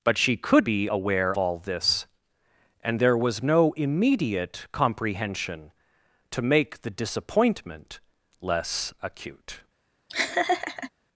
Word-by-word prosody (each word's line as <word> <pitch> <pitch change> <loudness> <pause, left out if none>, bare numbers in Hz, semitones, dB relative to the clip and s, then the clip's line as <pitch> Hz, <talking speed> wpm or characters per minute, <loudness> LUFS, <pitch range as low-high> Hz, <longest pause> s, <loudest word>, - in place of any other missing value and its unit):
But 115 -4 +3
she 125 +1 +4
could - - +5
be 105 -2 0
aware 95 -2 0
all 90 -3 -1
this, 85 - +1 0.8
and 115 0 -2
there 125 -1 +5
was 120 -1 -1
no 155 +3 +5
immediate 145 - 0
comprehension 100 -8 -3 0.6
to 130 - -4
make 145 +2 +2
the - - -7
disappointment 200 - -2 0.4
less - - -2
acute. - - -12
115 Hz, 100 wpm, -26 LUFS, 100-140 Hz, 0.8 s, could